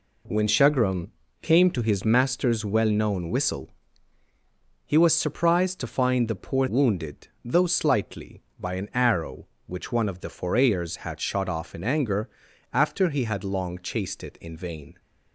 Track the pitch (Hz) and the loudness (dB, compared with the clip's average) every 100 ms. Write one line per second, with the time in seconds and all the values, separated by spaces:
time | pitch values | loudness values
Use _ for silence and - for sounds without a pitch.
0 | _ _ - 104 107 - 143 143 98 92 | _ _ -2 0 2 4 4 4 2 0
1 | 85 _ _ _ - 165 180 - 110 98 | -4 _ _ _ 2 4 4 2 0 0
2 | 107 120 135 - 127 113 104 107 110 107 | 2 2 2 0 0 0 0 2 2 2
3 | 107 98 85 117 - 71 67 - _ _ | 0 0 -2 -2 -2 -6 -10 -18 _ _
4 | _ _ _ _ _ _ _ _ _ 151 | _ _ _ _ _ _ _ _ _ 4
5 | 165 - 151 - 170 175 185 - 117 - | 4 2 -4 0 2 2 0 -2 -4 0
6 | 127 127 113 101 - 131 131 120 135 92 | 2 2 0 -2 -2 0 2 2 2 2
7 | 78 73 - _ 120 160 175 - 156 120 | -4 -8 -20 _ 0 0 2 0 2 2
8 | - - 69 - _ _ 90 92 101 123 | 0 -10 -12 -16 _ _ -4 -4 -4 0
9 | 123 90 76 67 - _ - 92 - 117 | 2 2 -2 -10 -16 _ -10 -8 -2 0
10 | 107 90 82 - 90 104 135 92 82 - | 0 -2 -10 -6 -2 2 4 2 -2 -6
11 | 95 78 - 101 95 80 80 87 98 156 | -8 -6 -4 -2 -2 -4 -6 -6 -2 -2
12 | 110 101 113 _ _ _ _ 123 151 - | 0 -2 -4 _ _ _ _ 0 0 0
13 | 180 143 113 104 98 95 90 90 - 117 | 0 0 -2 -2 -2 -2 -4 -6 -6 -4
14 | 95 - 78 - 82 80 87 80 71 - | -4 -8 -12 -10 -12 -8 -8 -8 -12 -20
15 | _ _ _ | _ _ _